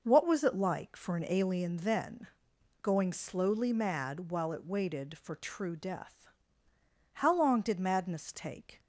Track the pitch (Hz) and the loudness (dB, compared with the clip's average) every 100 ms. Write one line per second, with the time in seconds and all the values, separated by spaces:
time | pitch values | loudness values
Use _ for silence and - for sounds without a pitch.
0 | 226 277 339 311 294 190 190 147 156 - | 8 6 6 2 2 2 0 0 -6 -12
1 | - 170 - 190 185 180 175 175 190 214 | -4 -4 0 0 2 0 -2 -2 0 -2
2 | - - - _ _ _ _ _ - 196 | -2 -12 -18 _ _ _ _ _ 0 2
3 | 185 160 - 180 185 214 240 226 208 156 | 2 -2 -6 0 2 2 2 2 0 -2
4 | 131 147 175 175 165 160 160 202 190 151 | -4 -6 -4 -2 -2 -4 -4 -2 -2 -4
5 | 139 156 - 156 - - 185 165 190 180 | -8 -12 -10 -10 -10 -6 -6 -6 -6 -8
6 | - _ - _ _ _ _ _ _ _ | -10 _ -20 _ _ _ _ _ _ _
7 | _ - 294 359 294 240 220 185 185 190 | _ 0 2 6 4 4 2 -2 2 0
8 | 180 165 - - 151 156 - - | 0 -8 -8 -12 -12 -12 -16 -20